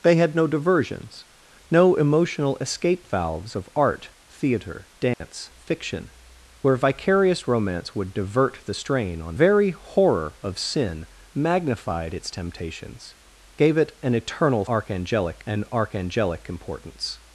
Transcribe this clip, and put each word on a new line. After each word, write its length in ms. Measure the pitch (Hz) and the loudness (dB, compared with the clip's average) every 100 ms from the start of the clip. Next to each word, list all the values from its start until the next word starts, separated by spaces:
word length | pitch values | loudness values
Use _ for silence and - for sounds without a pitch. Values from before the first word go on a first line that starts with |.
They 140 | 175 | 6
had 180 | 170 170 | 6 4
no 140 | 165 160 | 2 2
diversions, 760 | 151 165 180 - - - - - - - - - | 2 2 2 0 -6 -12 -20 -20 -20 -20 -20 2
no 260 | 160 185 | 6 6
emotional 600 | - 147 151 170 - 139 - | 6 4 4 2 0 -2 0
escape 460 | 135 - 175 175 | -4 -2 0 0
valves 500 | - 95 82 80 104 | -2 -2 -2 -4 -6
of 140 | 104 - 147 | -10 -6 0
art, 360 | 135 76 - _ _ | 0 0 -10 _ _
theater, 580 | - 143 113 98 - - _ | -4 0 0 -4 -14 -16 _
dance, 520 | 127 120 - - - - | -2 -2 -8 -14 -18 -20
fiction, 540 | - 160 - 85 - - - - - - | -8 -8 -6 -10 -10 -20 -20 -20 -20 -2
where 140 | 135 131 | 0 2
vicarious 720 | 139 - - 196 190 175 - | 2 0 2 4 2 0 0
romance 480 | 120 98 90 - 107 | 0 0 -4 -6 -6
would 180 | 95 | -6
divert 480 | 107 98 113 131 - - | -4 -2 0 0 -2 -10
the 80 | |
strain 480 | 98 - 135 98 82 | -8 -2 -2 -2 -6
on 140 | 82 | -8
very 380 | 85 175 208 202 | 2 4 4 2
horror 680 | 156 - - 190 101 78 - | -2 -2 2 4 2 -2 -6
of 160 | 101 92 | -8 -6
sin 480 | - 160 107 80 80 - - | -4 -2 -2 -4 -12 -20 -10
magnified 800 | 139 160 180 160 110 - 82 82 | -4 0 0 0 -4 -4 -4 -4
its 180 | 87 - | -8 -10
temptations, 840 | - 87 - 82 - - - - - - - - - | -8 -10 -8 -10 -10 -14 -16 -20 -20 -20 -20 -20 2
gave 200 | 151 156 | 4 4
it 200 | 147 - | 0 0
an 120 | 131 | 0
eternal 500 | 117 - - 156 117 98 | 0 -2 0 2 2 0
archangelic, 760 | 110 - 95 90 113 85 - | -2 -2 -6 -2 -2 -2 -6
an 200 | - 104 104 | -6 -6 -2
archangelic 760 | 120 104 104 92 117 98 82 - | -2 -2 -4 -4 -2 -2 -4 -10
importance. 720 | 87 - 80 - - - - - | -12 -10 -10 -12 -12 -12 -12 -18